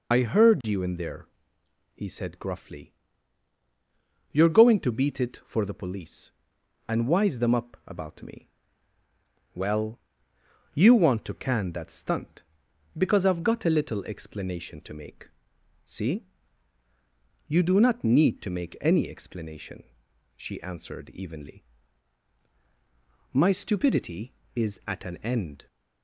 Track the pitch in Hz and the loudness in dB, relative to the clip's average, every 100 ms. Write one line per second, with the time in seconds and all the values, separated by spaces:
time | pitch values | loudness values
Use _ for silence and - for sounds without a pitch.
0 | _ 123 117 170 226 175 110 101 92 85 | _ 2 2 6 6 6 2 0 0 -2
1 | 82 71 - _ _ _ _ _ _ _ | -6 -8 -16 _ _ _ _ _ _ _
2 | 101 - 92 85 95 90 - 73 73 _ | -8 -6 -8 -6 -8 -8 -10 -16 -16 _
3 | _ _ _ _ _ _ _ _ _ _ | _ _ _ _ _ _ _ _ _ _
4 | _ _ _ 143 165 160 240 208 127 117 | _ _ _ 4 6 8 6 6 0 0
5 | 143 - 123 - _ 113 101 98 92 98 | -2 -2 -6 -6 _ -2 -2 -4 -8 -8
6 | 82 - - _ _ _ _ _ - 113 | -10 -14 -14 _ _ _ _ _ -4 -2
7 | 120 180 208 127 117 120 117 - - 87 | 2 2 2 0 0 0 -2 -20 -14 -10
8 | 78 - - - _ _ _ _ _ _ | -10 -12 -16 -16 _ _ _ _ _ _
9 | _ _ _ _ _ 90 98 107 110 120 | _ _ _ _ _ -6 -2 0 -2 -8
10 | _ _ _ _ _ _ _ 135 202 247 | _ _ _ _ _ _ _ 4 6 8
11 | 160 113 - - - 117 95 82 80 - | 6 2 -4 -6 -2 -2 -2 -6 -10 -10
12 | - 175 - - _ _ _ _ _ 156 | -2 -4 -4 -20 _ _ _ _ _ -4
13 | - 202 190 170 170 233 170 160 147 104 | 2 2 2 0 -2 0 0 0 0 -6
14 | - 104 - 107 95 87 - 78 - 76 | -6 -10 -10 -6 -4 -6 -8 -14 -12 -12
15 | 73 - - _ _ _ _ _ - - | -12 -16 -20 _ _ _ _ _ -10 -4
16 | 107 185 _ _ _ _ _ _ _ _ | -2 -2 _ _ _ _ _ _ _ _
17 | _ _ _ _ _ 160 170 190 247 - | _ _ _ _ _ 0 2 4 4 2
18 | 113 127 147 - 101 90 87 - 156 180 | 2 4 4 0 -6 -6 -8 -2 2 2
19 | 71 73 - 90 80 78 - - - _ | 0 -8 -12 -10 -10 -12 -14 -16 -18 _
20 | _ _ _ _ - 101 92 87 - 76 | _ _ _ _ -10 -8 -8 -10 -8 -10
21 | 71 - 87 78 71 - _ _ _ _ | -12 -10 -10 -10 -12 -16 _ _ _ _
22 | _ _ _ _ _ _ _ _ _ _ | _ _ _ _ _ _ _ _ _ _
23 | _ _ _ 127 180 185 - 208 277 160 | _ _ _ 2 2 2 -2 0 2 0
24 | - 85 120 _ _ - 110 98 - 95 | -4 -10 -10 _ _ -4 -2 -4 -10 -8
25 | 92 87 113 123 82 71 - _ _ _ | -8 -8 -4 -4 -4 -10 -20 _ _ _